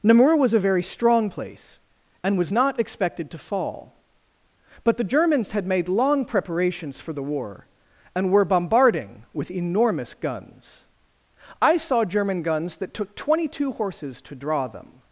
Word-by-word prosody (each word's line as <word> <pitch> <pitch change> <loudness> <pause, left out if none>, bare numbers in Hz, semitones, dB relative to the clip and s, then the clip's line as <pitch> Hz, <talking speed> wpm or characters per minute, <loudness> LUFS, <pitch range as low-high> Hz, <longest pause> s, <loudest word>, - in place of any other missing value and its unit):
Namur 240 +8 +8
was 260 -7 +3
a 225 - +6
very 190 -2 +2
strong 230 +3 +2
place - - -11 0.4
and 195 0 +1
was 175 +2 -1
not 260 +3 +2
expected 175 -8 -3
to 165 - -12
fall; 195 +6 -7 0.8
but 230 0 +3
the 240 - 0
Germans 290 - +2
had 205 -3 -2
made 185 -2 0
long 260 +7 +2
preparations 175 - -2
for 160 - -8
the 140 - -6
war, 140 -8 -6 0.5
and 185 +1 0
were 200 0 +6
bombarding 180 - +2
with - - -5
enormous 185 +6 0
guns - - -9 0.7
I 330 - +6
saw 265 -8 +1
German 195 -2 -1
guns 160 +1 -2
that 190 - -8
took 210 -1 -7
twenty 315 +2 +1
two 285 -2 -3
horses 155 - -6
to 145 - -15
draw 140 0 -2
them. 110 - -18
195 Hz, 160 wpm, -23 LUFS, 175-235 Hz, 0.8 s, Namur